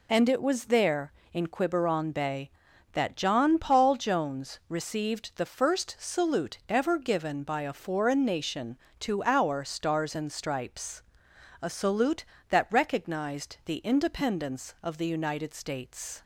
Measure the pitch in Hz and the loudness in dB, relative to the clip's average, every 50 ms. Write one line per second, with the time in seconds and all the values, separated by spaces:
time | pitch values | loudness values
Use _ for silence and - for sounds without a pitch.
0 | _ - 226 226 233 240 269 - - 269 277 233 - - 233 233 208 170 147 147 | _ 2 4 4 6 6 4 2 2 0 0 -2 0 2 4 4 6 4 2 0
1 | 143 143 _ - _ _ - 170 170 165 - - 190 170 175 175 170 170 160 156 | -4 -8 _ -20 _ _ -4 -4 -4 -4 0 -2 -2 0 2 2 2 2 2 0
2 | 156 160 147 156 143 139 139 135 139 - _ _ _ _ _ - _ _ - 151 | 0 -2 -2 -2 -2 -2 -2 -4 -8 -12 _ _ _ _ _ -20 _ _ -2 -2
3 | 139 165 - - - 190 208 233 277 302 320 320 - - 269 254 262 269 277 240 | -2 -2 -2 -2 0 2 4 4 6 6 4 2 4 6 6 8 8 6 4 2
4 | - 220 190 170 156 143 135 131 135 - - - _ _ 165 170 - - - 214 | 0 0 0 0 0 -2 -4 -6 -8 -10 -14 -18 _ _ -6 -6 -6 -4 -4 -2
5 | 214 214 226 214 - - _ - 170 - - - 254 302 359 381 - - - - | -2 -2 -4 -4 -6 -14 _ -6 -6 -6 -2 0 2 2 2 0 -4 -10 -12 -12
6 | - - - - 349 330 294 196 139 110 - - _ - 202 247 262 339 349 311 | -12 -6 -2 0 0 2 2 0 -2 -2 -10 -16 _ 0 0 0 2 2 -2 0
7 | 254 - 214 170 160 156 143 143 143 - 151 151 147 143 139 - - - 185 196 | 0 0 -2 0 -2 -4 -6 -6 -4 -4 -4 -4 -4 -6 -8 -8 -6 -4 -2 0
8 | 208 240 269 277 269 233 185 156 - - - 147 123 117 123 _ _ _ _ _ | 2 2 4 4 2 2 0 -2 -4 -6 -6 -8 -8 -10 -12 _ _ _ _ _
9 | - - 208 202 - 226 262 285 208 151 139 139 139 - - - - 160 151 156 | -4 -4 -2 0 0 2 2 4 2 2 0 -2 -4 -8 -10 -4 -2 0 0 0
10 | 156 147 - 156 151 147 - - - 160 143 131 120 - _ - - - - - | 0 -2 -4 -6 -6 -6 -8 -6 -4 -2 -2 -2 -4 -8 _ -12 -12 -12 -12 -16
11 | _ _ _ _ _ _ _ - - - - - - 170 - - - 196 196 214 | _ _ _ _ _ _ _ -20 -20 -20 -14 -8 -8 -8 -6 0 0 0 4 4
12 | 233 285 330 - - - - - _ _ - 175 - - 202 247 311 - - 214 | 4 2 2 -2 -6 -18 -20 -20 _ _ 2 2 2 4 2 2 2 2 -2 -4
13 | - - 160 156 151 147 143 143 - - - - _ - 160 - - 208 254 285 | -2 -2 -4 -4 -4 -4 -6 -8 -10 -12 -16 -14 _ -6 -6 -4 0 0 2 2
14 | 311 339 - - 285 247 202 165 151 135 131 127 - - - _ - 170 156 156 | 2 0 -2 -2 -2 0 0 -2 -4 -4 -6 -8 -10 -16 -18 _ -8 -8 -4 -4
15 | 170 165 165 160 160 151 147 151 156 151 - - - - 143 131 123 - - - | -4 -2 -2 -2 -2 -4 -4 -4 -6 -8 -10 -12 -8 -8 -8 -8 -8 -12 -14 -14
16 | - - - - _ | -12 -12 -14 -14 _